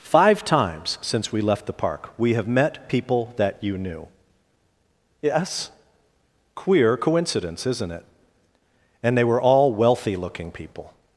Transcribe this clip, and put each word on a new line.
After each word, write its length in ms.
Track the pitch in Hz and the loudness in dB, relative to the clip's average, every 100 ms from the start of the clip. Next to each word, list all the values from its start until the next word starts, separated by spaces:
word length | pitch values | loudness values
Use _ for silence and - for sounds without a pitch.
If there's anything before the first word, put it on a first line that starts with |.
"Five 420 | - 160 202 208 | 4 6 6 4
times 540 | - 156 98 80 - - | 2 2 0 -4 -10 -8
since 300 | - 117 - | -4 -4 -2
we 100 | 107 | -2
left 240 | 107 101 | 0 0
the 80 | - | -4
Park 400 | - 95 73 - - | -4 -4 -4 -12 -2
we 160 | 117 | 0
have 140 | 117 107 | 0 0
met 420 | 127 151 - - | 0 0 -2 -4
people 460 | 127 123 123 113 - | -4 0 -2 -2 -2
that 260 | 98 - | -2 -2
you 140 | 101 95 | -6 -6
knew." 300 | 95 80 80 _ _ _ _ _ _ _ _ _ _ _ | -8 -10 -16 _ _ _ _ _ _ _ _ _ _ _
"Yes. 500 | 151 123 185 - - _ _ _ _ _ _ _ _ | -2 -2 -4 -10 -12 _ _ _ _ _ _ _ _
Queer 420 | - - 185 113 123 | -8 2 4 4 2
coincidence, 680 | 156 165 170 110 87 82 127 | 0 0 0 -4 -6 -6 -6
isn't 240 | 123 92 | -4 -6
it?" 140 | 85 - _ _ _ _ _ _ _ _ _ | -10 -16 _ _ _ _ _ _ _ _ _
"And 140 | 117 123 | 0 2
they 60 | |
were 180 | 120 117 | 2 4
all 300 | 123 135 139 | 4 4 4
wealthy 460 | 104 117 123 113 92 | 4 2 2 -2 -4
looking 340 | 90 - 85 | -8 -10 -14
people." 440 | - 80 - - _ _ | -14 -16 -16 -18 _ _